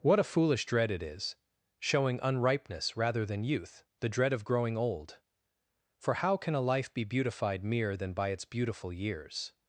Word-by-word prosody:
What -, -, +7 dB
a 200 Hz, -, +6 dB
foolish 160 Hz, -, +3 dB
dread 115 Hz, -2 st, +3 dB
it 90 Hz, -3 st, -3 dB
is, 75 Hz, -1 st, -5 dB, 0.4 s
showing 135 Hz, -4 st, +2 dB
unripeness 130 Hz, +1 st, +1 dB
rather 115 Hz, -1 st, +1 dB
than 105 Hz, 0 st, -3 dB
youth, 150 Hz, +5 st, -3 dB, 0.2 s
the 120 Hz, -, 0 dB
dread 125 Hz, +5 st, +3 dB
of 115 Hz, -5 st, -2 dB
growing 120 Hz, -2 st, +1 dB
old! 115 Hz, -10 st, -3 dB, 0.8 s
For -, -, +1 dB
how 190 Hz, +2 st, +2 dB
can 165 Hz, -4 st, -2 dB
a 140 Hz, -, +2 dB
life 130 Hz, +1 st, +1 dB
be 120 Hz, -, -1 dB
beautified 105 Hz, -5 st, -1 dB
mere 105 Hz, -2 st, 0 dB
than 95 Hz, -1 st, -5 dB
by 100 Hz, +1 st, 0 dB
its 95 Hz, -1 st, -5 dB
beautiful 115 Hz, -7 st, -4 dB
years? 100 Hz, +3 st, -5 dB
120 Hz, 180 wpm, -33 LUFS, 105-130 Hz, 0.8 s, What